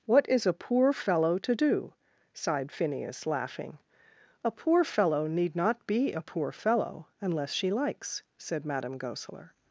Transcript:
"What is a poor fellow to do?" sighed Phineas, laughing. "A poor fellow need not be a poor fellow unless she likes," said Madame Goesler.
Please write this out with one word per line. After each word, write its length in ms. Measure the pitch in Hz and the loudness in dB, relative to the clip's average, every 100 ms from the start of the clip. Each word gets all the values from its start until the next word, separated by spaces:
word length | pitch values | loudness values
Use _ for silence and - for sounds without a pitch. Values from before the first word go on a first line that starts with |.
"What 220 | - 254 - | 6 4 6
is 180 | 254 | 2
a 80 | 190 | 2
poor 400 | 170 - 247 262 | 0 0 4 4
fellow 440 | 277 - 170 160 185 | 2 0 2 2 2
to 180 | 220 | 0
do?" 380 | 233 302 160 120 _ _ _ _ | 2 2 2 -2 _ _ _ _
sighed 380 | - - 143 139 | -8 -2 -2 -2
Phineas, 540 | - 156 131 123 - | -2 -2 -2 -6 -6
laughing. 520 | 156 143 123 - 139 147 _ _ - - - _ | -4 -2 -4 -8 -10 -12 _ _ -20 -20 -20 _
"A 80 | 233 | -4
poor 320 | - 320 339 | -2 2 4
fellow 440 | 330 - 180 147 156 | 4 2 2 2 0
need 280 | 165 175 | 0 0
not 300 | 170 185 240 | 2 0 0
be 260 | - 220 269 | 0 0 0
a 100 | 160 | -2
poor 320 | - 170 139 | -6 -4 -4
fellow 560 | - 214 226 - 139 160 _ | -2 0 2 0 -6 -16 _
unless 340 | 196 160 143 | -2 -2 -2
she 200 | - 185 | -2 -2
likes," 520 | 214 277 - - - _ _ | 0 -2 -4 -10 -10 _ _
said 280 | - 160 | -6 -4
Madame 340 | 151 139 127 131 | -2 -4 -4 -6
Goesler. 520 | 131 113 - 143 165 _ _ | -6 -8 -12 -14 -18 _ _